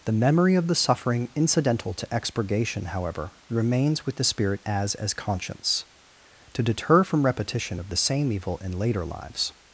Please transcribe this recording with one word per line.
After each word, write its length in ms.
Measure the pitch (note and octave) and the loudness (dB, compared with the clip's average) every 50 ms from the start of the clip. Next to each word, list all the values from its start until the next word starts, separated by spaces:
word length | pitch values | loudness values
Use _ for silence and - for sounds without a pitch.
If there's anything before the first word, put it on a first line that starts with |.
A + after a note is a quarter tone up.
| - | 0
The 60 | - | 0
memory 440 | A2 A2 A#2+ C3+ D3+ E3+ F3+ F#3 F#3 | 2 4 4 4 6 6 6 6 4
of 120 | F#3 E3+ | 4 2
the 80 | E3+ E3+ | 2 0
suffering 540 | - - - B2 - - B2+ A#2+ A#2+ A#2+ - - | 2 4 2 2 2 2 0 0 0 -2 -4 0
incidental 580 | D3 D#3 D#3+ - E3 C#3+ C3 A#2 A2 - F#2+ F2+ | 0 2 4 4 4 4 2 0 0 -2 -6 -6
to 140 | - - - | -6 -6 -4
expurgation 760 | A2+ A#2 - - - - G#2+ F#2+ G2+ G#2+ A#2 - - G#2 G2+ | -4 -2 -2 -2 -4 -2 -2 0 0 0 0 -2 -4 -6 -6
however, 480 | F2 F2+ F#2+ F2+ E2 D#2 - D2+ - - - - - | -4 -4 -4 -4 -4 -4 -6 -8 -10 -12 -18 -10 -4
remains 540 | A#2 A#2 A2 A#2 B2 B2+ C3+ D3+ D#3 D3+ - | -2 0 2 2 2 2 2 2 0 -2 -4
with 120 | - - | -8 -4
the 80 | - B2+ | 0 0
spirit 360 | - - - G#2+ G2 G2+ G2 - | 0 2 2 0 0 0 -2 -2
as 300 | - G#2 G2 G2+ G#2 - | -2 -2 0 0 -2 -4
as 180 | - G#2+ G2 - | -4 -4 -4 -4
conscience, 720 | - - - G2+ F2+ - - - - - - - - - - - - - - - - - - - - - - - | -4 -2 -2 -2 -2 -4 -8 -10 -6 -4 -4 -4 -4 -6 -10 -20 -20 -20 -20 -20 -20 -20 -20 -20 -20 -20 -8 -4
to 100 | - A#2 | -2 0
deter 400 | A#2 G#2+ - - - D#3+ F3+ F#3+ | 0 0 -2 2 4 6 6 6
from 200 | - - D3+ C#3 | 4 2 2 2
repetition 560 | C3 B2 - C3 - - A#2+ - - F2+ | 2 0 0 -6 -4 -4 -6 -6 -6 -6
of 120 | F#2 F#2 G2+ | -8 -6 -4
the 80 | - | -2
same 340 | - - - C3+ C#3+ D3 C3+ | 0 0 0 0 0 0 0
evil 260 | G#2+ F#2+ - F#2+ F2 E2 | -2 -2 -2 -4 -6 -4
in 120 | F#2+ F#2 | -6 -6
later 320 | F2+ F2+ G#2 A#2+ A2 G2 E2 | -4 -2 0 0 0 0 -2
lives. 480 | D#2 - - - - - - - - - - - - | -4 -8 -10 -12 -10 -6 -4 -4 -4 -6 -14 -20 -20